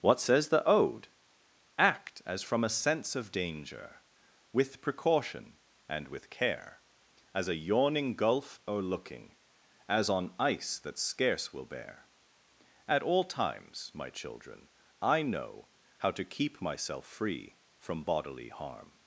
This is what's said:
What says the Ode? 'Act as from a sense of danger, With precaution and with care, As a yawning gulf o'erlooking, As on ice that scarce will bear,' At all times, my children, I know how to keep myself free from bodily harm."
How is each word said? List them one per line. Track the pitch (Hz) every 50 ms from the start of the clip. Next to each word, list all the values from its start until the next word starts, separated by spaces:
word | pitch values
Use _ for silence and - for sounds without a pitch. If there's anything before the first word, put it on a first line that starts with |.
What | - 98 127 -
says | - - 123 147 147
the | - 160 156 -
Ode? | 151 208 208 - - 117 110 - - _ _ _ _ _ _ _ _ _ _ _ _ _
'Act | - 170 196 - - - - _ - -
as | - 92 95
from | - - 147 127 117
a | 107
sense | - - - 143 156 156 - - -
of | 135 113 101
danger, | - 98 90 85 80 76 71 67 - - - - - - _ _ _ _ _ _ _ _ _ _
With | - 120 135 135 - -
precaution | - 147 139 - - 160 165 147 - - - 65 - 58 - _ _ _ _ _ _ -
and | 78 78 71
with | 65 69 - - -
care, | - - 123 117 78 - 50 - - - _ _ _ _ _ _ _ _ _ _ -
As | 95 92 92
a | 87
yawning | 80 78 87 104 120 139 143 151 151 143 131 104
gulf | - 107 110 123 139 135 - - - _ -
o'erlooking, | 104 104 95 92 92 90 - - - 58 52 - _ _ _ _ _ _ _ _ _ _ _ -
As | 101 110 104 98
on | 98 92 90 82 - -
ice | 127 143 110 - - - - -
that | - 73 71 -
scarce | - - - - 131 123 92 - - -
will | - 67 65
bear,' | - 71 64 55 - - - - _ _ _ _ _ _ _ _ _ _ _ _ _ _ _ _
At | - 156 143
all | - 147 175 185 175
times, | 180 - 139 110 80 55 50 50 50 - - - -
my | - 78 69 64
children, | - - - 67 58 58 - 67 50 50 - - _ _ _ _ _ _
I | 95 117 147 160
know | 156 135 98 73 60 53 50 52 - _ _ _ _ _ _ _
how | - 98
to | 90 - 90
keep | - - - 147 147 - -
myself | 95 80 73 - - - 73 67 -
free | - - - 110 107 85 62 50 - _ _ _ _ _
from | _ - - 87 80 73
bodily | 90 82 76 69 71 67 62 60 58
harm." | - - 73 69 62 53 50 50 _ _ _